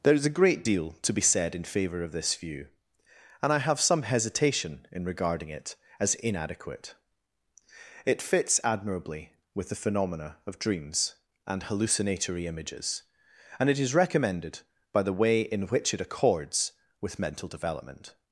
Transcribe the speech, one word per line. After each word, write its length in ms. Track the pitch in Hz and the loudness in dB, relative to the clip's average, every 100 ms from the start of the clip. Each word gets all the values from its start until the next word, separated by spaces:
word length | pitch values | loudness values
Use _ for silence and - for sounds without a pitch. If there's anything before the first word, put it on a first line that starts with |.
There 120 | 139 | 6
is 100 | 147 | 6
a 140 | 147 151 | 4 4
great 260 | 185 - | 4 4
deal 280 | 113 95 80 - | 2 2 0 0
to 100 | - | 0
be 100 | 104 | 2
said 340 | - 101 85 | 2 2 0
in 100 | 90 | -4
favour 380 | 85 104 95 87 | -4 -2 0 -2
of 100 | 85 | -4
this 240 | 80 - - | -4 -4 -4
view, 320 | 82 71 71 _ _ _ _ - - - | -6 -10 -12 _ _ _ _ -20 -20 -2
and 100 | 139 | 2
I 60 | 151 | 2
have 220 | 151 143 | 2 2
some 240 | - 170 | 4 2
hesitation 840 | 110 123 110 - 147 - 85 71 - | 4 0 2 2 2 2 -4 -10 -10
in 120 | 90 | -6
regarding 460 | 87 87 87 85 76 | -6 -2 0 -2 -4
it 240 | 76 - - _ - | -10 -12 -16 _ -2
as 160 | 101 | -2
inadequate. 800 | - 117 92 78 - - 64 - - _ _ _ _ _ _ _ - - - - | 0 -2 -2 -4 -8 -10 -12 -14 -20 _ _ _ _ _ _ _ -20 -20 -6 0
It 160 | - | 0
fits 380 | - 185 - - | 2 0 2 0
admirably 680 | 117 110 104 92 - 78 78 _ _ 98 | 2 0 -2 -4 -6 -10 -12 _ _ -6
with 140 | 92 | -4
the 120 | 101 | -4
phenomena 540 | 110 101 95 82 76 - - | 0 0 0 -4 -10 -12 -12
of 140 | 90 | -4
dreams 560 | 113 90 73 - - - _ _ - | -2 -2 -2 -4 -4 -6 _ _ -8
and 160 | 95 | -6
hallucinatory 840 | - 101 110 - 101 92 - 87 85 | -4 -2 0 0 0 -2 -4 -4 -6
images, 560 | 80 78 71 - - _ _ _ - - - | -6 -10 -8 -8 -8 _ _ _ -20 -20 0
and 120 | 135 | 2
it 100 | 139 | 2
is 140 | 131 | 2
recommended 680 | 151 180 160 113 90 80 - _ _ _ | 4 4 2 2 -2 -6 -14 _ _ _
by 100 | 104 | 2
the 120 | 98 | 2
way 280 | 92 113 113 | 4 4 4
in 240 | 110 107 92 | 2 -4 0
which 260 | 131 - | 0 0
it 100 | 92 | -4
accords 720 | 92 - 127 87 71 - - _ _ _ | -6 2 2 2 -2 -4 -4 _ _ _
with 160 | 90 - | -8 -4
mental 300 | 82 73 87 | -4 -4 -10
development. 680 | 78 85 73 62 67 - _ _ | -6 -4 -4 -10 -18 -20 _ _